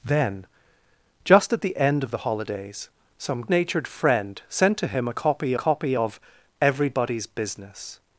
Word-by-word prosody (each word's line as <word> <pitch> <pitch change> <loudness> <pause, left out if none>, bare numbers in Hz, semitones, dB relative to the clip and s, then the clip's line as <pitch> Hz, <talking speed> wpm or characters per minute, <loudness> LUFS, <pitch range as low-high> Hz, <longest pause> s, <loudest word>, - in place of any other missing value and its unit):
Then, 125 -11 -1 0.8
just 195 +5 +7
at 230 - 0
the 195 - -3
end 140 0 +2
of 130 - -6
the - - -6
holidays, 105 -3 -5 0.3
some 120 - -5
natured 175 -2 +1
friend 100 -5 0
sent 195 +3 +3
to - - -2
him 125 -2 -3
a 120 - -5
copy 145 -1 -1
copy 145 0 0
of 115 -3 -2 0.4
'Everybody's 130 -5 +1
Business.' 100 -2 -9
130 Hz, 145 wpm, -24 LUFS, 110-150 Hz, 0.8 s, just